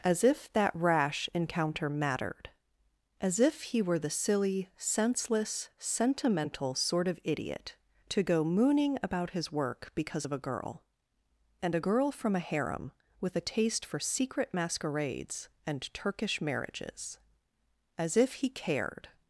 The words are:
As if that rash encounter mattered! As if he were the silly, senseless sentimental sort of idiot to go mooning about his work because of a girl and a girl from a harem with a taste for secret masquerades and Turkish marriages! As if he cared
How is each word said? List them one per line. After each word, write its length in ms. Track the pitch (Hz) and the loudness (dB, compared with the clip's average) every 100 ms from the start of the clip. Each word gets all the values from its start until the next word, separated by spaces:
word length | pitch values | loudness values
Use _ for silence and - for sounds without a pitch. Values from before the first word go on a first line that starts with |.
As 200 | 185 170 | 2 6
if 280 | 240 302 - | 6 4 0
that 220 | 220 202 | 0 2
rash 540 | 165 175 165 143 - - | 2 4 6 4 0 -2
encounter 560 | 175 165 175 156 156 147 | -2 0 0 -2 0 -2
mattered! 600 | 147 147 127 101 - - _ _ _ _ _ _ _ | 0 0 0 -4 -8 -16 _ _ _ _ _ _ _
As 200 | 190 185 | -2 4
if 220 | 277 - | 4 4
he 200 | - 233 | -4 0
were 160 | 180 165 | 2 0
the 100 | 151 | 0
silly, 580 | - - 202 196 190 185 | -2 0 2 2 -2 -6
senseless 960 | _ - - 226 247 - 220 214 - - _ | _ -2 0 0 0 0 -2 -2 -6 -10 _
sentimental 960 | - - 240 269 269 180 151 - 135 | -6 0 2 2 2 2 0 -2 -4
sort 340 | 131 - 170 180 | -2 0 0 0
of 120 | 170 | -2
idiot 520 | 156 156 - - - - _ _ _ | -4 -4 -4 -8 -10 -18 _ _ _
to 140 | - | 0
go 200 | 180 165 | 4 4
mooning 540 | 156 180 262 294 285 269 | 4 4 6 6 4 0
about 280 | 190 180 175 | -2 -2 -2
his 200 | 180 151 | -4 -4
work 400 | 151 131 - - | -2 -2 -4 -6
because 320 | - 151 156 | -6 -4 -4
of 80 | 139 | -4
a 80 | 139 | -4
girl 440 | 135 123 - - _ _ _ _ _ _ _ _ | -4 -6 -6 -10 _ _ _ _ _ _ _ _
and 140 | 175 | 0
a 60 | 165 | 0
girl 340 | 185 226 285 | 2 2 2
from 240 | - 220 190 | 0 0 0
a 40 | |
harem 520 | 160 151 131 - - _ _ _ | 0 -2 0 -4 -8 _ _ _
with 140 | 185 - | -4 -2
a 100 | - | -2
taste 400 | - 220 - - | 0 0 0 -6
for 120 | 151 | -6
secret 540 | - - 262 - - | -4 -2 -2 -2 -2
masquerades 960 | 185 170 - 160 147 147 65 - - - _ - | -2 -2 -2 -2 -2 -2 -4 -8 -12 -12 _ -6
and 260 | 143 - | -6 -6
Turkish 480 | - 202 - 208 - | -4 -6 -2 -4 -2
marriages! 760 | 151 120 - - - - - - _ _ _ _ _ _ _ - | -2 -2 -4 -8 -10 -10 -14 -14 _ _ _ _ _ _ _ -4
As 200 | 165 220 | 2 4
if 160 | 262 | 4
he 160 | - 262 | 2 -4
cared 580 | - - 139 98 - - _ | -4 -2 0 -2 -6 -18 _